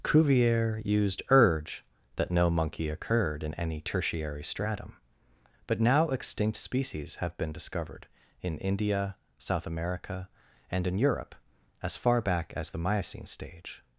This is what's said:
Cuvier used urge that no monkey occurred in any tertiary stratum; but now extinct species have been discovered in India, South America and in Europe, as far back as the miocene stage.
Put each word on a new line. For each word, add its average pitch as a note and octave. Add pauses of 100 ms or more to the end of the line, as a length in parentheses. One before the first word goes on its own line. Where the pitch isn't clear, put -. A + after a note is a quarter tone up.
Cuvier A#2
used G#2
urge F2+ (300)
that E2+
no F2
monkey D#2+
occurred D#2
in D#2
any E2
tertiary D#2
stratum; - (720)
but A2
now C3+
extinct G#2+
species -
have E2+
been D#2+
discovered D#2+ (340)
in E2
India, G2 (220)
South F2
America F2 (420)
and F#2
in F2+
Europe, A2+ (460)
as -
far A#2+
back F2
as -
the F2
miocene F#2
stage. - (160)